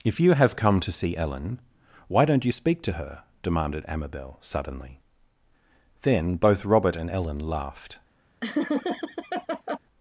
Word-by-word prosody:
"If 115 - 0
you 180 +2 +8
have 135 -5 +5
come 105 -3 +4
to 90 - -2
see 85 0 0
Ellen, 80 - -5 0.5
why 125 +10 +6
don't 140 -5 +3
you 120 - +3
speak 165 +6 +1
to 95 - -1
her?" - - -10 0.2
demanded 80 -3 -2
Amabel, 70 -4 -8
suddenly. 65 0 -6 1.0
Then 90 +3 +2
both 100 +2 +4
Robert 100 -5 +5
and 85 +1 -6
Ellen 80 -6 -4
laughed. 75 -3 -7
85 Hz, 130 wpm, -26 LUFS, 75-110 Hz, 1.0 s, you